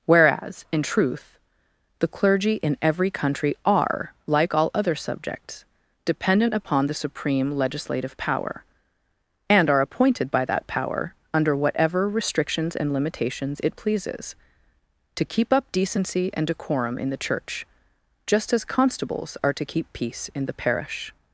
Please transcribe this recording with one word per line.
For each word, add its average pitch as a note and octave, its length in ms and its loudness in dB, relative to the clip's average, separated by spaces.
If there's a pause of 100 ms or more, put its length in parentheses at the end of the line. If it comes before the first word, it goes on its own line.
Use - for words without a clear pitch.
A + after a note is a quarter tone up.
Whereas, D#3+ 640 4
in D#3 120 0
truth, - 540 -2 (600)
the E3 80 0
clergy G3 480 2
in D3 260 -2
every F3 300 0
country C#3+ 440 -2 (100)
are, - 480 0 (120)
like D3+ 300 2
all D#3 180 2
other G3 220 0
subjects, - 720 -10 (400)
dependent G3+ 480 2
upon C#3+ 340 0
the C#3+ 60 -2
supreme C#3 580 -2
legislative C3+ 680 -4
power, - 480 -4 (880)
and F3+ 200 6
are C#3 120 6
appointed A#3+ 500 2
by B2+ 140 2
that - 220 -2
power - 460 -4 (200)
under D#3 220 4
whatever D#3+ 540 2
restrictions E3 680 -2
and D3 180 -2
limitations C#3 680 -4
it D#3+ 140 -2
pleases, - 600 -4 (800)
to - 100 0
keep - 260 0
up C4+ 200 2
decency F#3 640 0
and D#3 140 -2
decorum B2+ 500 -2
in C3+ 120 -2
the C3+ 80 -4
church, - 500 -6 (580)
just G#3+ 280 2
as A3+ 100 0
constables - 800 0
are C#3 100 2
to D3 120 -4
keep - 260 -6
peace - 420 -6
in C#3 120 -4
the - 80 -6
parish. - 580 -4 (220)